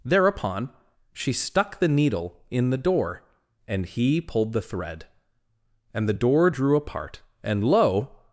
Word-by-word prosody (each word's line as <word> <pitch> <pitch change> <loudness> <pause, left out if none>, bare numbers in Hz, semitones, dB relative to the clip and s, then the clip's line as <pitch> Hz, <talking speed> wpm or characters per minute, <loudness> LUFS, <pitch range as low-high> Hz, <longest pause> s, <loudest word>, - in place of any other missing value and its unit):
Thereupon, 155 - +1 0.4
she 135 - -3
stuck 195 - -1
the 180 - +4
needle 90 - 0
in 125 0 0
the 130 - +1
door, 180 +7 -1 0.4
and 95 -3 -3
he 125 - 0
pulled 110 -8 -2
the 115 - 0
thread, - - -9 0.9
and 110 -1 -2
the 110 - +2
door 135 - +4
drew 140 -2 +2
apart, 150 - -7 0.2
and 105 -1 -1
lo! - - +3
130 Hz, 145 wpm, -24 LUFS, 110-155 Hz, 0.9 s, the